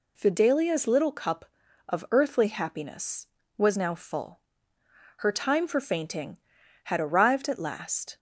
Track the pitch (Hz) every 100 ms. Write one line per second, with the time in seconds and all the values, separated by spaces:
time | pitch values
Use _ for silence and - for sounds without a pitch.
0 | _ _ 202 180 220 285 330 320 - 254
1 | 311 - 175 165 - _ _ _ - 175
2 | - 254 285 - 214 - 160 - 143 -
3 | - - - _ _ - 208 196 175 170
4 | - 151 - - _ _ _ _ _ _
5 | - _ 208 202 - 302 339 285 - 165
6 | 160 160 139 - _ _ _ _ - 170
7 | 151 170 226 269 269 254 160 - 170 -
8 | - -